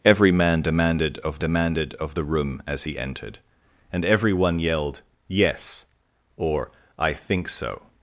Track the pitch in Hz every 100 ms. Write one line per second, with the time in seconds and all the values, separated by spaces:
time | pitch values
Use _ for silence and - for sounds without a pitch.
0 | 107 104 98 90 85 82 80 82 82 82
1 | 78 - 78 76 82 85 85 80 76 -
2 | 78 78 73 78 71 64 - 71 78 67
3 | 65 65 53 - _ _ _ _ _ 90
4 | 85 107 107 92 90 85 82 80 73 -
5 | _ _ _ 95 90 - - - - _
6 | _ _ _ - 82 76 62 _ _ -
7 | 80 73 - 95 87 - 60 50 - _